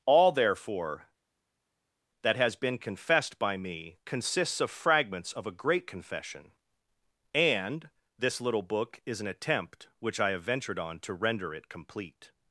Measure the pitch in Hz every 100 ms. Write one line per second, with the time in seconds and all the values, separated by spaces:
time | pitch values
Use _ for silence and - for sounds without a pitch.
0 | - 151 185 139 113 95 - 98 80 73
1 | - _ _ _ _ _ _ _ _ _
2 | _ _ 113 113 120 - 131 127 - 98
3 | - 165 - - 101 95 95 82 82 -
4 | - 135 - 180 175 - 127 - 165 156
5 | 117 90 - 123 104 90 143 180 175 92
6 | - 78 - 73 73 _ _ _ _ _
7 | _ _ _ 147 165 107 95 156 - _
8 | _ _ 123 - 123 110 90 107 120 -
9 | - 110 104 92 - 135 87 - - _
10 | 113 - 101 92 87 131 - 90 82 82
11 | - 90 110 113 90 78 - 87 78 107
12 | 87 _ - _ _